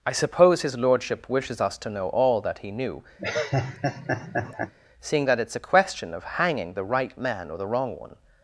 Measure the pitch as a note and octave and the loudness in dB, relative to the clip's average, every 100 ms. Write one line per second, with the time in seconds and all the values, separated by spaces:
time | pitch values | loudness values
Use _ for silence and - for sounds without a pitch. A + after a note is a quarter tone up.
0 | - - D3+ - F3+ E3+ D3+ B2 B2+ B2+ | -2 -2 -2 8 8 8 0 0 4 4
1 | - A2+ - C3 - A#2+ G2+ - A#2 G2+ | 2 -6 -2 -2 -2 -2 -2 -2 -6 -4
2 | F#2 A2+ C3 A2+ F#2+ F2 G#2 G#2 B2+ C#2 | -2 2 4 4 0 -4 -8 -4 -4 -6
3 | - - F#3 D#3 D3+ C3+ C3+ - C#3 - | -14 -10 -4 -4 0 0 0 -4 -4 -4
4 | - A#2 - B2 A#2 - A2 _ _ - | -6 -6 -4 -6 -6 -8 -10 _ _ -18
5 | - D3+ C3+ A#2+ A2+ A#2+ - F#3 F#3+ - | -2 0 2 2 0 -6 4 4 4 -4
6 | E2+ E2 - - F3 C3+ F2 F2+ F#2+ B2+ | -8 -8 -8 -2 0 0 -4 -6 -2 -2
7 | C3 - B2+ G2+ D#2+ E2 G2 A#2+ C3 D2 | -2 -4 -6 -4 -8 -6 -2 -2 -2 -8
8 | A#1 - _ _ | -14 -20 _ _